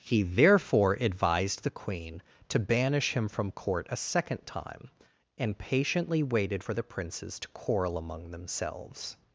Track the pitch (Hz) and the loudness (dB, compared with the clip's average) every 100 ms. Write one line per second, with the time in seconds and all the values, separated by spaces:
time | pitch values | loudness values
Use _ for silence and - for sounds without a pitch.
0 | - 113 90 87 165 202 - 117 98 98 | 2 2 4 6 8 6 6 4 4 4
1 | 120 92 87 85 98 - - - - 90 | 0 2 2 2 0 -2 -6 -6 -6 -6
2 | 82 82 _ _ - 123 98 120 131 147 | -8 -12 _ _ -2 0 2 2 4 2
3 | - 127 107 - 101 - - 87 - 131 | 0 0 0 -2 -4 -2 -2 -2 -2 -6
4 | - 175 - 127 - - - - - _ | -2 -2 -2 -8 -6 -10 -10 -14 -18 _
5 | _ _ _ - 110 101 - 135 143 175 | _ _ _ -4 -2 -2 -2 0 0 -2
6 | 170 160 139 117 98 98 - 107 - - | 0 0 2 2 2 -2 -2 -4 -4 -6
7 | 87 - 92 - - - - 107 90 85 | -6 -8 -10 -10 -12 -8 -2 0 0 -2
8 | 82 80 82 85 87 - 85 85 87 - | -4 -8 -10 -10 -8 -6 -6 -6 -12 -12
9 | - - _ | -14 -14 _